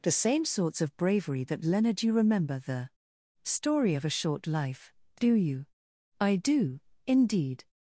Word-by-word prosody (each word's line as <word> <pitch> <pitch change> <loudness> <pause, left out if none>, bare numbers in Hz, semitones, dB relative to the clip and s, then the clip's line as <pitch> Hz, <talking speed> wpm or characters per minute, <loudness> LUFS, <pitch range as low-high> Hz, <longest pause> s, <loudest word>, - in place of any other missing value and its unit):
The 170 - +1
same 270 - +3
sorts 175 - -1
of 150 -3 -3
bravery 175 -8 0
that 155 +5 -6
Leonard 200 +4 +2
you 225 -1 +2
remember 215 -11 +2
the 130 -1 -7 0.5
'Story 295 - +1
of 140 - -3
a 155 - -1
Short 150 +1 -2
Life,' 150 -5 -4 0.3
do 240 -1 +4
you?" 145 - 0 0.6
"I 200 -1 +3
do, 185 - +1 0.3
indeed." 210 - +2
175 Hz, 150 wpm, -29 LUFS, 145-225 Hz, 0.6 s, do